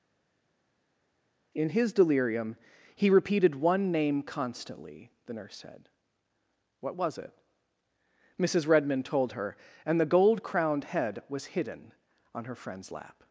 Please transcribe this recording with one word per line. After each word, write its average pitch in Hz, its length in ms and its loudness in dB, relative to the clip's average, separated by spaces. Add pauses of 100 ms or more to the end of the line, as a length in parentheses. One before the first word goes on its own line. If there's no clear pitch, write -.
(1500)
In 156 140 0
his 214 240 0
delirium 120 600 2 (400)
he 202 140 2
repeated 190 460 4
one 180 360 2
name 147 300 2
constantly, 117 920 -10 (140)
the 120 80 -10
nurse 107 220 -12
said. - 340 -20 (920)
What 131 160 -8
was 175 220 -4
it?" 85 160 -14 (1040)
Missus 170 300 0
Redmond 143 380 4
told 131 280 0
her, 101 220 -6 (300)
and 165 140 2
the 165 60 4
gold 185 380 4
crowned 156 420 -2
head 120 440 -4
was 139 240 -8
hidden 110 400 -6 (400)
on 117 120 -10
her 123 100 -8
friend's 95 360 -12
lap. 76 260 -14 (160)